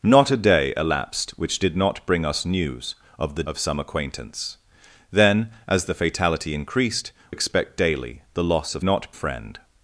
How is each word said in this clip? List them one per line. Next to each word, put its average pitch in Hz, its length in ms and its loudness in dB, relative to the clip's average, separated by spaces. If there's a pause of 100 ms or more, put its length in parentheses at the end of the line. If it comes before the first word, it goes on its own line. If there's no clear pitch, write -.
Not 135 280 8
a 139 60 2
day 87 380 4
elapsed 78 640 -2
which - 220 -4
did 87 180 0
not 98 300 0
bring 85 180 2
us 73 200 -4
news 82 500 -4 (240)
of 76 160 -4
the 82 100 -2
of 78 140 -6
some 73 180 -2
acquaintance. 71 800 -8 (540)
Then 104 380 4 (180)
as 95 160 2
the 92 100 -4
fatality 82 600 0
increased, 107 580 -4 (180)
expect - 480 -4
daily 67 440 -2 (140)
the 87 80 -2
loss 82 320 0
of 82 100 -6
not 98 280 0
friend. 60 480 -8 (260)